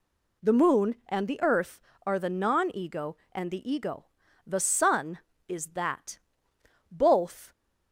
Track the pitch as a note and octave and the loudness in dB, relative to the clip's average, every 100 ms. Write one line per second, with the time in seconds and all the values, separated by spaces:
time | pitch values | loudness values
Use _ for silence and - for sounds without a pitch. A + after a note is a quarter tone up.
0 | _ _ _ _ G3 A#3 F4 B3 G3+ A3+ | _ _ _ _ 2 6 6 4 2 -4
1 | - G3 G3+ - E4 G3+ F3+ - _ _ | -6 -4 -4 -2 2 2 -2 -12 _ _
2 | - G3 F3+ F#3 G3 D4 F#4 G3+ E3+ D#3+ | -4 -2 -2 -2 0 0 -2 -4 -8 -8
3 | D3 - _ - F3+ F#3 A#3+ C#4+ G3 C#3 | -8 -10 _ -8 -6 -8 -6 -6 -6 -10
4 | _ _ _ _ - F#3+ - - F#4 A#3+ | _ _ _ _ -6 -4 -2 2 2 2
5 | D3 E3+ _ _ - F3 D#3+ F3 F3 - | -4 -12 _ _ -12 -10 -8 -6 -4 -6
6 | - - _ _ _ _ _ _ _ E3+ | -12 -20 _ _ _ _ _ _ _ 2
7 | D4+ A#3+ F3 - - _ _ _ _ | 4 4 2 -10 -20 _ _ _ _